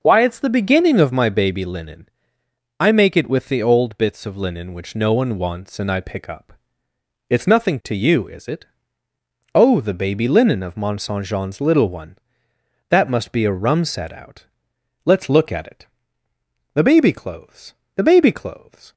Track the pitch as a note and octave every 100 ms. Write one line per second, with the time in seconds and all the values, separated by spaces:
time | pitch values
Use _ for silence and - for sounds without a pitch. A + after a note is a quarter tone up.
0 | D3+ G#3 B3 - C4+ A#3+ G3 D4 F4 A#3+
1 | C#3+ B2+ A#2 G2+ G2 F#2 F2+ F2 D#2+ D2+
2 | - _ _ _ _ _ _ _ F#3+ A3
3 | G3 F3 - C3 - C3 A2 A#2+ B2 -
4 | A2 - A2 G2 F#2 E2+ F2 F2 E2+ A2
5 | A2 A2+ C3 G2+ F2 F2 F2 - G2 F#2+
6 | - - - D#2+ _ - _ _ _ _
7 | _ _ _ B2 - A3+ G3+ C#3 - G2+
8 | A#2+ D3+ F2+ E2 - D3+ _ _ _ _
9 | _ _ _ _ _ E3 B3+ G#3+ G#2+ F2+
10 | G2 G2+ A#2+ F3+ B3 G#2+ F#2 F#2+ G#2 G#2
11 | - G2+ F#2+ G2+ F#2+ G2 D3 D#3 G#2 F2+
12 | D#2+ - _ _ _ _ _ _ _ F3+
13 | - A#2+ - A#2 G#2+ F#2 A2+ D#3+ E3 -
14 | E2 - - - _ _ _ _ _ _
15 | - F#3 - D3 D#3 E2 - _ _ _
16 | _ _ _ _ _ _ _ C#3+ F3+ D#4+
17 | B3+ - - E2 - _ - _ _ -
18 | G#3+ F4+ D4 - - - _ _ -